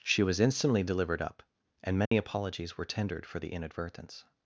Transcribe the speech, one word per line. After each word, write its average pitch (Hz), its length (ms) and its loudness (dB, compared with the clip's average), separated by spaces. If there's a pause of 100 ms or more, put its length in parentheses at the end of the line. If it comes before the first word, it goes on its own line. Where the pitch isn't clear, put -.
She - 200 2
was 92 160 2
instantly 120 440 4
delivered 87 380 0
up, - 220 -6 (400)
and 92 140 0
many 107 200 2
apologies 95 600 0
were 82 80 -4
tendered 90 400 -4
for - 140 -8
the 82 140 -6
inadvertence. 85 720 -8 (200)